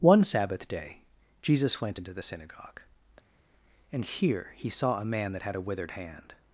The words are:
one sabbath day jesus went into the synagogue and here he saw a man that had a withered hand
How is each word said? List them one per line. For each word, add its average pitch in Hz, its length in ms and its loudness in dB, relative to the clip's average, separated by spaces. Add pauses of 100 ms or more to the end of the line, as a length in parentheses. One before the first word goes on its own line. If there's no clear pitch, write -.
one 190 220 10
sabbath 98 440 0
day 80 360 -8 (400)
jesus 139 360 4
went 104 200 -4
into 90 160 -10
the 92 100 -8
synagogue - 640 -12 (1080)
and 127 120 -4
here 117 500 0
he - 160 -6
saw 120 300 0
a 107 40 -6
man 107 280 -2
that 95 100 -6
had 101 140 -4
a 95 40 -2
withered 92 300 -6
hand 82 440 -14 (200)